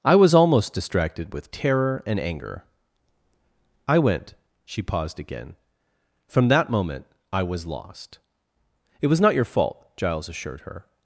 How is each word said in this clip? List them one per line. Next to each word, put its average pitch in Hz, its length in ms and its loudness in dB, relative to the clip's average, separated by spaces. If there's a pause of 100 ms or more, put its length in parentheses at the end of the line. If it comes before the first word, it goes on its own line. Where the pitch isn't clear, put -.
I 147 120 6
was 190 180 8
almost 165 400 4
distracted 85 600 -4
with - 180 -10
terror 131 540 -2
and 107 140 -2
anger. 69 460 -8 (1200)
I 156 120 4
went." 110 360 0 (300)
She - 160 -8
paused 82 380 -6
again. 67 360 -12 (720)
"From 123 200 2
that 147 220 2
moment 87 360 -4 (260)
I 98 120 -2
was 87 240 -6
lost." - 520 -14 (840)
"It 147 60 -2
was 160 140 2
not 208 140 4
your 127 100 2
fault," - 520 -4
Giles 82 320 -4
assured 73 320 -12
her. - 240 -16 (200)